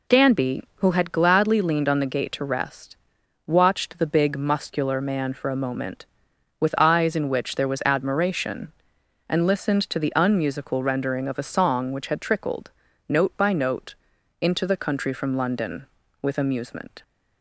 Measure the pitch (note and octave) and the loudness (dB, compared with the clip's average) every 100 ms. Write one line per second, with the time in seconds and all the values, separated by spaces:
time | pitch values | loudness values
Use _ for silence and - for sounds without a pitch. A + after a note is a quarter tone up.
0 | _ B3+ C#4 G#3+ C3 C3 - _ F#3+ F3 | _ 6 6 4 0 -2 -8 _ 0 2
1 | F3 D#3+ F3 F#3+ G#3+ A3 F3+ D3+ C#3+ C#3+ | 0 2 4 4 4 2 2 0 0 0
2 | C3+ C#3 - - C#3 B2+ - - - - | 0 -2 -4 -6 -4 -4 -4 -10 -20 -20
3 | _ _ _ _ - E3+ F3+ G3 - - | _ _ _ _ 0 4 4 2 -8 -4
4 | D#3 D#3 D3 C#3+ C#3+ D3 - - C3+ C3+ | 0 2 2 0 -2 -2 -2 -2 -2 -2
5 | C#3 C3+ C3 C3+ C#3 C3 B2+ B2 G#2 - | -2 -2 -4 -4 -4 -4 -4 -4 -8 -10
6 | - _ _ _ _ _ D#3 - D#3 E3+ | -18 _ _ _ _ _ -2 4 4 4
7 | E3 D#3 C#3+ B2+ - - C3+ C3+ C#3 C#3 | 2 0 0 -2 -2 -2 -2 0 0 0
8 | C3+ C#3 F#3 F3+ - - - _ _ _ | 0 0 0 -2 -6 -8 -10 _ _ _
9 | _ _ - E3 F3 G3 - G3+ - D#3+ | _ _ -2 2 2 2 2 0 0 -2
10 | D3+ - F#3+ G3+ D3 C#3 - C3 C3 C3 | 0 2 4 4 0 -2 -4 -2 0 0
11 | C3 C3 C3+ C3 C#3+ F#3+ F3+ B2+ B2+ C3+ | -2 -2 -4 -6 -2 2 2 2 -2 -6
12 | - D3+ - G#3+ - - - _ _ _ | -4 -6 -2 -2 -2 -8 -10 _ _ _
13 | - D3+ F#3+ - G3+ F#3 C3 B2+ - - | -2 2 2 0 0 2 0 -2 -8 -20
14 | _ _ _ _ F3+ F3+ F#3 F#3+ - C#3 | _ _ _ _ -2 0 -2 -2 -2 -2
15 | C#3 C3 C3+ C3 B2 B2 G#2+ E2+ - _ | -4 -4 -4 -2 -2 -4 -6 -8 -14 _
16 | _ _ C#3 C#3 C#3 C3 A#2+ - - - | _ _ -4 -2 -2 -2 -6 -12 -14 -18
17 | _ _ _ _ | _ _ _ _